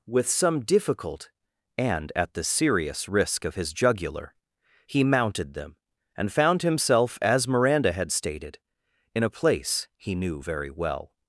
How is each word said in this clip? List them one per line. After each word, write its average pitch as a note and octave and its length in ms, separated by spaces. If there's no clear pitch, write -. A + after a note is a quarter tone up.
With A#2+ 200
some E3 340
difficult, B2 680
and F2 380
at F2 180
the E2 100
serious F2 640
risk F#2+ 380
of D#2+ 80
his E2+ 180
jugular, D#2+ 640
he C#3 160
mounted A2+ 500
them, D2 220
and G2+ 160
found E3 300
himself, C#3 580
as B2 260
Miranda B2+ 440
had F2 200
stated, D2 460
in A2+ 80
a A2+ 80
place - 580
he G2 180
knew F2 260
very D2 300
well. D2+ 420